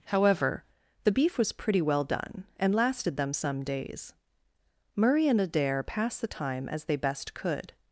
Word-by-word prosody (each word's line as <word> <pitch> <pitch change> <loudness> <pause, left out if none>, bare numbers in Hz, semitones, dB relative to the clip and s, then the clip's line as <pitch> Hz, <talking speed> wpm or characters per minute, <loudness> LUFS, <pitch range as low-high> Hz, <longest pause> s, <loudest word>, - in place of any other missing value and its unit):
However, 200 -1 +3 0.4
the 210 - +5
beef 310 - +2
was 230 -4 +2
pretty 200 -4 0
well 145 -2 +2
done, 190 +7 -5
and 195 +1 +2
lasted 240 - +1
them 140 -1 -1
some 140 -2 -2
days. 135 -1 -6 0.8
Murray 275 +9 +4
and 235 -6 +4
Adair 145 -7 +1
passed 225 - -3
the 225 - -3
time 130 -5 -5
as 155 0 -6
they 150 - 0
best 140 0 -3
could. - - -4
185 Hz, 165 wpm, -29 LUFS, 140-225 Hz, 0.8 s, the